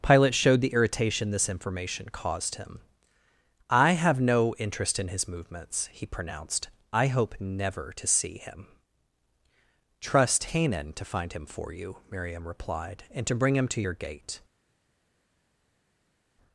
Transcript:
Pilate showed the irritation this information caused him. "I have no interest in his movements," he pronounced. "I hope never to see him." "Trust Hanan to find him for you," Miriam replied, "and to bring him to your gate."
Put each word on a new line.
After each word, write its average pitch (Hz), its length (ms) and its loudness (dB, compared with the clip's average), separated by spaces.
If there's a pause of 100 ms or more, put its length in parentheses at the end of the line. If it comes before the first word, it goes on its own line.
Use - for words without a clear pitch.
Pilate 135 320 8
showed 131 280 6
the 131 120 0
irritation 113 560 2
this 101 200 0
information 92 600 -6
caused - 460 -4
him. - 260 -14 (880)
"I 139 240 6
have 165 260 4
no 120 360 4
interest 104 420 -2
in 95 120 -4
his 95 180 -4
movements," 85 640 -8
he - 160 -10
pronounced. - 640 -6 (220)
"I 117 160 2
hope 127 320 0
never 95 540 -6
to - 140 -6
see - 320 0
him." - 280 -16 (1300)
"Trust - 460 2
Hanan 92 480 -2
to - 120 -10
find 87 280 -6
him 78 120 -8
for 80 260 -10
you," 92 280 -12 (100)
Miriam 85 380 -8
replied, 85 640 -8
"and 123 160 -4
to 131 80 0
bring 131 200 4
him 131 140 2
to - 120 -2
your 92 140 -2
gate." - 460 -10 (2250)